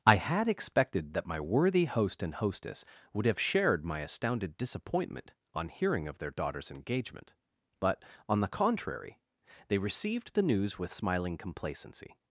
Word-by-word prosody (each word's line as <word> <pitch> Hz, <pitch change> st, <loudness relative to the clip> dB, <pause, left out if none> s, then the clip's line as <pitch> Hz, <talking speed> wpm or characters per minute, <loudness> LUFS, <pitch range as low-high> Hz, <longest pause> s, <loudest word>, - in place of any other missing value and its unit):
I 110 Hz, -1 st, +13 dB
had 210 Hz, -, +1 dB
expected 95 Hz, -, +1 dB
that -, -, -2 dB
my 80 Hz, -2 st, -3 dB
worthy 170 Hz, -, +5 dB
host 110 Hz, -, 0 dB
and 80 Hz, -3 st, -3 dB
hostess 100 Hz, +3 st, -3 dB, 0.3 s
would -, -, +1 dB
have -, -, +3 dB
shared 75 Hz, -, +4 dB
my 80 Hz, -2 st, -3 dB
astounded 95 Hz, +3 st, -2 dB
disappointment 125 Hz, 0 st, -4 dB, 0.2 s
on 80 Hz, +1 st, -3 dB
hearing 190 Hz, -, 0 dB
of 75 Hz, -, -9 dB
their -, -, -6 dB
daughter's -, -, -4 dB
engagement; 115 Hz, -, -5 dB, 0.4 s
but, -, -, +1 dB, 0.2 s
on 105 Hz, -, +3 dB
the 100 Hz, -, +2 dB
contrary, 210 Hz, -, -1 dB, 0.5 s
they 100 Hz, -, +3 dB
received 210 Hz, -, -2 dB
the 210 Hz, -, +5 dB
news 105 Hz, -, +1 dB
with 90 Hz, 0 st, -4 dB
smiling 90 Hz, -4 st, -1 dB
complacency. -, -, -9 dB
105 Hz, 155 wpm, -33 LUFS, -, 0.5 s, I